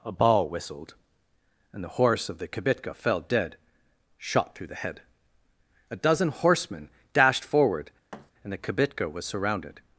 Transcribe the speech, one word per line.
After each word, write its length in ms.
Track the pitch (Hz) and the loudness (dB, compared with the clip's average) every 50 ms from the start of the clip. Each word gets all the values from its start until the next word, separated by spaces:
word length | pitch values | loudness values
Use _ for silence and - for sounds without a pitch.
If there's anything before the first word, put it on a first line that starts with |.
| _ | _
A 80 | 117 | -10
ball 380 | 98 - 113 117 113 101 87 76 | 0 4 4 6 6 4 2 0
whistled, 460 | 82 85 - - 76 71 80 - - _ _ _ _ _ _ _ _ _ _ _ _ _ _ _ | -4 -8 -8 -10 -12 -14 -14 -16 -20 _ _ _ _ _ _ _ _ _ _ _ _ _ _ _
and 120 | - 104 107 | -14 -12 -12
the 120 | - - | -8 0
horse 320 | - 127 120 113 104 - | 2 2 2 2 0 -4
of 120 | - 87 82 | -10 -8 -10
the 80 | 90 | -10
kibitka 480 | 82 - 113 92 135 127 - - - 73 | -10 -8 -4 -2 -2 -2 -2 -4 -12 -12
fell 240 | - - 120 101 87 | -4 -2 0 0 0
dead, 360 | 78 - 123 113 92 78 - _ _ _ _ _ _ _ _ _ _ _ _ | -2 -2 -2 -2 -2 -2 -8 _ _ _ _ _ _ _ _ _ _ _ _
shot 380 | _ - - - 131 - - _ | _ -12 0 0 0 0 0 _
through 120 | - 92 | -16 -14
the 160 | - - - | -14 -12 -8
head. 200 | - 92 - - _ _ _ _ _ _ _ _ _ _ _ _ _ _ _ _ _ _ | -8 -8 -8 -10 _ _ _ _ _ _ _ _ _ _ _ _ _ _ _ _ _ _
A 40 | 117 | -10
dozen 340 | 92 - 156 160 - 190 156 | -2 2 2 2 2 2 -2
horsemen 580 | 127 - - 170 175 - - - 98 78 76 - _ _ _ _ | -2 2 4 4 4 4 0 -8 -12 -14 -14 -18 _ _ _ _
dashed 320 | _ 147 131 131 127 - - | _ 6 6 6 6 0 -6
forward, 480 | - - 147 143 113 90 76 73 - _ _ _ _ - - - _ _ _ _ | 0 4 4 4 4 2 -2 -6 -10 _ _ _ _ -18 -18 -18 _ _ _ _
and 80 | 101 | -10
the 60 | 98 | -10
kibitka 520 | 92 - - 98 117 139 139 - - 98 80 | -8 -6 -6 -2 -2 -2 -2 -2 -6 -6 -6
was 160 | 76 87 - | -6 -8 -10
surrounded. 560 | - - 101 95 104 107 92 73 73 - - _ _ _ | -8 -6 -4 -2 -2 -2 -4 -6 -12 -16 -20 _ _ _